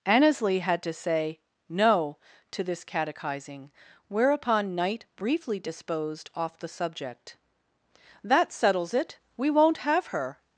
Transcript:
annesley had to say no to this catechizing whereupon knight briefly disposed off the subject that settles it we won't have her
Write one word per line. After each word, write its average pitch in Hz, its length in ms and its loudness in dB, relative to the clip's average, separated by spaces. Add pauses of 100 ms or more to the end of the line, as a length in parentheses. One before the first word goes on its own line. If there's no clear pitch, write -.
annesley 220 540 4
had 175 240 0
to 165 100 -4
say 160 460 -2 (300)
no 175 480 2 (340)
to - 120 -6
this 175 200 -6
catechizing 143 880 -8 (360)
whereupon 226 680 0
knight 185 400 -2
briefly 226 440 -4
disposed 156 760 -6
off 165 240 -6
the 165 80 -10
subject 160 720 -10 (840)
that 269 280 2
settles 185 420 2
it 277 260 -4 (180)
we 277 120 -2
won't 302 300 4
have 311 280 0
her 139 320 -6 (180)